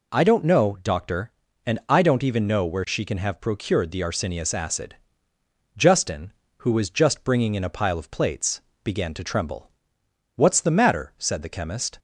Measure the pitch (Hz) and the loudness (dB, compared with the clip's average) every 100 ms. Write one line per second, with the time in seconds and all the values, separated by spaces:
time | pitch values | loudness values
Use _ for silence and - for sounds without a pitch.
0 | _ 120 165 226 156 175 107 98 104 90 | _ 2 4 4 4 4 4 0 -2 -2
1 | - 87 113 _ _ _ - 113 - 147 | -2 -4 -6 _ _ _ -4 -4 2 4
2 | 170 127 135 113 104 104 87 92 92 - | 4 2 0 0 0 0 0 -2 -4 -6
3 | 101 101 104 92 117 104 - 165 87 95 | -4 -4 -4 -4 -6 -6 0 0 0 -4
4 | 85 82 101 85 80 90 80 - - - | -4 -4 -4 -4 -4 -6 -6 -8 -10 -16
5 | _ _ _ _ _ _ _ - 160 185 | _ _ _ _ _ _ _ 2 4 4
6 | - 76 90 _ _ _ 123 113 101 - | 0 -8 -12 _ _ _ 0 0 0 2
7 | 156 - - 123 113 101 90 - 101 85 | 2 2 0 0 0 -2 -4 -2 -2 -2
8 | - - 131 69 - - _ _ - 95 | -6 -4 -4 -2 -6 -8 _ _ -6 -4
9 | 85 76 90 110 78 62 _ _ _ _ | -6 -6 -4 -4 -4 -10 _ _ _ _
10 | _ _ _ - 151 - 170 170 240 80 | _ _ _ 2 2 2 2 4 4 2
11 | - _ - 85 78 - 80 104 - - | -8 _ -6 -6 -6 -8 -8 -6 -8 -8